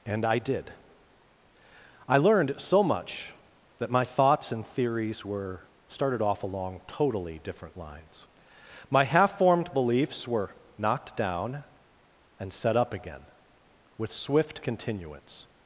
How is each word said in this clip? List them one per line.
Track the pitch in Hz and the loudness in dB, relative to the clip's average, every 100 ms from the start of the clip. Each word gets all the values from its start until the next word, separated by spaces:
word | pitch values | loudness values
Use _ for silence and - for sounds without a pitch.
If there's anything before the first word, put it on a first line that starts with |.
And | - 107 | -4 -2
I | 110 120 | 0 0
did. | 123 110 - - - _ _ _ _ _ _ _ _ - - - - | 0 -4 -6 -18 -20 _ _ _ _ _ _ _ _ -20 -20 -20 2
I | 139 | 6
learned | 175 214 139 - | 6 6 2 -2
so | - 190 | 4 4
much | 190 98 - - - - _ _ _ _ | 4 0 -2 -12 -12 -18 _ _ _ _
that | 113 | 0
my | 123 | 0
thoughts | 131 - 135 151 - | 0 4 4 4 0
and | 113 | -8
theories | 110 - 123 117 110 110 | -6 -2 0 0 -4 -6
were | 101 101 95 92 - _ _ | -6 -6 -6 -10 -16 _ _
started | - 139 123 | -4 -2 0
off | 104 98 | 0 0
along | 98 95 92 90 - | -4 -6 -6 -8 -16
totally | - 147 107 85 80 | -2 0 0 -6 -10
different | 95 - 82 92 | -12 -12 -16 -14
lines; | 78 76 78 - - _ _ - - - - | -14 -16 -20 -20 -20 _ _ -20 -20 -20 0
my | 135 | 2
half | 135 165 196 - | 6 6 4 4
formed | 180 175 165 | 4 4 2
beliefs | 139 120 123 151 - - | 0 2 2 0 -4 -4
were | 117 95 - - - | -4 -4 -10 -20 -2
knocked | 107 127 - | 0 0 -4
down | - 101 87 107 73 - _ _ _ _ _ _ _ | -2 -2 -2 -4 -8 -14 _ _ _ _ _ _ _
and | 98 | -10
set | - 117 | -2 2
up | 113 123 | 2 0
again, | 95 87 69 73 _ _ _ _ _ _ - | -4 -10 -16 -18 _ _ _ _ _ _ -8
with | 110 | -8
swift | - - 147 151 - | -6 0 0 0 -6
continuance. | - 113 - 104 80 71 - - - _ | -8 -6 -6 -8 -10 -16 -16 -18 -18 _